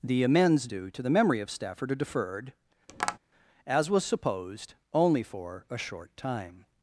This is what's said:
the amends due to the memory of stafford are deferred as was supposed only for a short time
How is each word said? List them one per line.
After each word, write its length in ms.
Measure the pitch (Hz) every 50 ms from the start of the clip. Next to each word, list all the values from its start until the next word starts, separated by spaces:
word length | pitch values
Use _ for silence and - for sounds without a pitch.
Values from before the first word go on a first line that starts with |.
| -
the 200 | 120 127 127 123
amends 440 | 127 143 170 185 175 160 139 117
due 260 | 113 104 95 92 95
to 120 | - -
the 80 | 127 127
memory 300 | 156 208 233 190 127 107
of 100 | 104 -
stafford 400 | - - - 95 92 - 135 127
are 60 | 135
deferred 560 | 135 143 - - 135 101 90 92 101 123 131 _ _ _ _ _ _ _ - - - - - - - _ _ _ _ _ _ _ _ _
as 240 | - 127 151 151 160
was 160 | 202 190 -
supposed 720 | - - - - 143 101 92 90 92 101 107 - - - _ _ _ -
only 300 | 156 170 175 156 127
for 440 | 110 - - 98 87 87 90 92 _ _
a 80 | 123
short 380 | 113 - - 101 85 85 - _
time 480 | - - 131 123 110 95 87 90 90 95 _ _ _